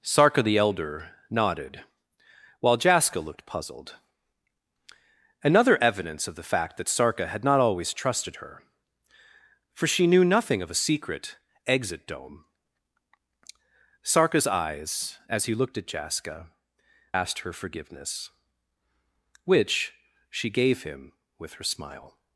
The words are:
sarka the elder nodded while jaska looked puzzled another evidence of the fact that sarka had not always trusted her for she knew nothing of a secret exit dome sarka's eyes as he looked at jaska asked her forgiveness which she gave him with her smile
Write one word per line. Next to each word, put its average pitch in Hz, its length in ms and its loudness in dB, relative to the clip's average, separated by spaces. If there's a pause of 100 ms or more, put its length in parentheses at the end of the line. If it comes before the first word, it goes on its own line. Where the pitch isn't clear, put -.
sarka 147 380 4
the 107 160 2
elder 85 540 0 (180)
nodded 87 540 -2 (760)
while 120 160 4
jaska 170 440 2
looked 78 260 -10
puzzled - 520 -10 (1500)
another 202 400 6
evidence 95 420 0
of 85 100 -10
the 87 120 -14
fact 85 300 -2
that 87 100 -6
sarka 117 400 0
had 107 160 -8
not 139 160 4
always 98 320 0
trusted - 440 -6
her - 280 -18 (1080)
for - 120 0
she 175 200 2
knew 180 180 8
nothing 180 380 2
of 82 80 -8
a - 100 -2
secret - 560 -4 (300)
exit 120 400 -2
dome 71 400 -14 (1600)
sarka's 160 440 2
eyes 78 720 -4 (100)
as 107 160 -2
he 113 100 -2
looked 123 220 -2
at 101 160 -8
jaska 78 560 -10 (640)
asked 92 300 -4
her 90 120 -10
forgiveness 80 760 -12 (1120)
which - 480 2 (380)
she - 180 -6
gave 123 340 2
him 69 300 -14 (240)
with 80 180 -16
her - 80 -16
smile 71 540 -10 (180)